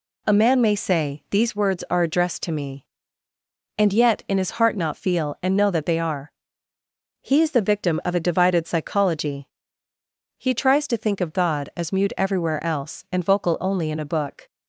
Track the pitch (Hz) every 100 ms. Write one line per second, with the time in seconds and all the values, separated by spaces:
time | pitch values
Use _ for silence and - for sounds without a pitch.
0 | _ _ - 208 226 262 226 202 - 170
1 | 147 139 _ 202 226 202 202 185 - 175
2 | 170 180 175 - - 156 143 135 _ _
3 | _ _ _ _ _ _ _ - 214 202
4 | 240 214 - 196 185 - 226 - 165 -
5 | 185 175 151 - 185 190 202 170 151 165
6 | 165 143 143 _ _ _ _ _ _ _
7 | _ _ - 285 320 - 196 208 175 156
8 | 175 175 170 175 180 175 160 165 - 202
9 | 196 165 151 139 135 _ _ _ _ _
10 | _ _ _ _ 254 247 262 285 - 226
11 | 214 202 165 185 175 147 143 - 170 190
12 | 196 - 190 190 165 156 170 151 143 -
13 | _ 180 175 196 175 165 190 196 156 151
14 | 147 160 143 - - _